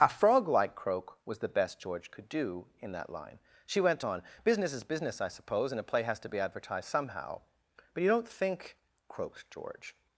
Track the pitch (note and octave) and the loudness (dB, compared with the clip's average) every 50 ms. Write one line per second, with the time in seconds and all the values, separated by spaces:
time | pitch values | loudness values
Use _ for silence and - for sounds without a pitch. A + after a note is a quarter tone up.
0 | D3 C3 - - - G#3+ B3 C4+ G#3 E3 C3+ G#2 G2+ G2 - - - G2+ F#2 F#2 | 6 4 6 6 6 8 8 6 4 6 4 4 4 4 -2 -4 -2 0 0 0
1 | - - - _ _ - A2 - A#2 - - G2+ F#2+ F2 - _ - F#2+ F2 F2 | -2 -8 -20 _ _ -8 -6 -4 -4 0 2 2 2 2 -2 _ -6 -6 -6 -6
2 | - - - - G#2 - - D#3 C#3+ G2+ F2+ F2+ F2 _ _ _ - G#2 F2+ E2+ | -6 -12 -18 -18 -14 -6 -2 -2 -2 -2 -2 -6 -10 _ _ _ -10 -8 -6 -6
3 | - - - D#2+ C#2+ G#1+ A#1+ - _ _ - - _ - - G3+ F#3 F3+ E3 C#3+ | -8 -8 -8 -10 -10 -12 -14 -18 _ _ -20 -20 _ -2 0 4 4 4 4 4
4 | - A2 F#2 F2+ - - - - - A3 A#3 G#3 F#3+ D#3 C#3 B2 G#2+ - D#3 D#3 | 0 -2 -2 -2 -6 -12 -20 0 2 2 4 4 2 -2 -2 -6 -4 -4 -4 -2
5 | D#3+ B2+ - - G2+ F2+ - - - - G#2 G#2 B2 C3+ C3 A2 G2+ - - A#2+ | -2 -4 -2 -2 -4 -4 -4 -10 -6 -2 0 0 0 0 -2 -4 -2 0 0 0
6 | A2+ A#2 A2 - - A2 G#2 G2+ F#2+ F#2 - G2 - - G2+ F#2 F2+ - - D3 | 2 0 -2 -4 -6 -6 -2 -2 -2 -2 -4 -8 -6 -4 -6 -4 -4 0 -2 -2
7 | C#3+ B2 G#2 F2+ - - - - _ _ _ _ _ _ _ - _ _ _ E3 | -2 -2 -8 -10 -8 -8 -10 -12 _ _ _ _ _ _ _ -20 _ _ _ 0
8 | F3 F#3+ A3 A#3+ A3+ A#3 - - G3 F#3+ F3+ F3+ - - - _ _ _ _ _ | 2 4 4 2 0 -6 -4 -2 -2 -2 -2 -4 -8 -18 -20 _ _ _ _ _
9 | _ _ - - F2+ - - - - _ - - - - - - - - - _ | _ _ -6 -6 -6 -6 -6 -14 -20 _ -14 -12 -12 -12 -12 -14 -16 -20 -20 _
10 | _ _ _ | _ _ _